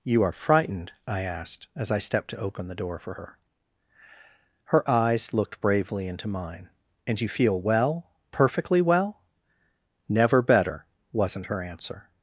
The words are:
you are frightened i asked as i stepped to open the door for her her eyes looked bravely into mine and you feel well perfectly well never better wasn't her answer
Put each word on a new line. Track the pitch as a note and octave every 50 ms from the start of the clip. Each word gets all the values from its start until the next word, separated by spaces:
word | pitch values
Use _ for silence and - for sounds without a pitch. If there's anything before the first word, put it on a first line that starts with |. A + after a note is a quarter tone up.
| _
you | B2+ A#2 A2+ G2+
are | F2
frightened | - - - - D#3 D#3+ D3+ - G2 F2 E2+ - - _ _
i | - G#2 F#2+
asked | F#2+ F#2 F2 E2 E2+ - - - - _ _
as | D3+ A2 -
i | A2 G#2
stepped | - - - G#2+ - -
to | -
open | - G#2+ G2 - - F2+
the | F2+ F#2
door | - F#2 F2+ E2+
for | E2 - F#2 F#2
her | - - - - _ _ _ _ _ _ _ _ _ _ _ _ _ - - - - - - _ _ _ _ _ _ _
her | - - D#3 - -
eyes | B2+ A#2 A2+ A#2 A#2 A#2 - - -
looked | A2 G2+ - - _
bravely | - G#2 G2+ G2+ F#2 - A2 G2 F#2+
into | F#2 F2+ F2 -
mine | A2 G2 F#2 F2+ E2 E2+ F2+ F#2 - _ _ _ _ _ _ _
and | - A2+ G#2
you | A#2
feel | G2+ - - B2+ A2 G2 F#2
well | F2+ G#2+ A2 A2+ A#2+ C#3+ D#3+ E3+ - _ _ _ _ _
perfectly | - - C#3 B2+ - - - - F3+ F3+
well | F3 E3+ E3+ F3+ G3 G#3 - _ _ _ _ _ _ _ _ _ _ _ _ _ _ _ _ _ _
never | - G#2+ A2 A#2 A#2+ C#3 B2+
better | B2 B2+ B2+ G2+ F2 F2 D2+ - _ _ _ _ _ _
wasn't | - A2+ G2+ F2+ - G2+ F#2
her | - G#2+ F#2+
answer | F2+ F2+ F2 - - - - G2+ - _ _ _